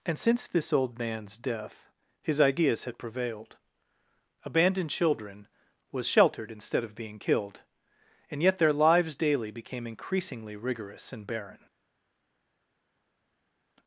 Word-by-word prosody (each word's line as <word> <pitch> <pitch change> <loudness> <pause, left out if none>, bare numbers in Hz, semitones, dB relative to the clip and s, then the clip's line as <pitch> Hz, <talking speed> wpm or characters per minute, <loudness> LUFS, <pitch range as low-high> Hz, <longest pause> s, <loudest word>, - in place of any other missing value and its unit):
And 165 -4 -1
since 235 +6 +4
this 170 -4 +1
old 130 -3 +1
man's 110 -3 -5
death, 115 -3 -7 0.3
his 150 -1 +2
ideas 140 -2 +3
had 120 -1 -8
prevailed. 115 -2 -7 0.9
Abandoned 180 +1 +2
children 105 - -1 0.4
was - - -1
sheltered 115 - +5
instead 110 +1 -1
of 110 -2 -10
being 110 -2 -10
killed 100 -1 -1 0.7
and 150 +2 -5
yet 190 +1 +4
their 155 -3 +5
lives 160 +1 +5
daily 140 -8 0
became 120 +1 -9
increasingly 115 - -4
rigorous 115 +1 -5
and 105 -3 -12
barren! 110 -4 -7
120 Hz, 120 wpm, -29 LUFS, 110-155 Hz, 0.9 s, sheltered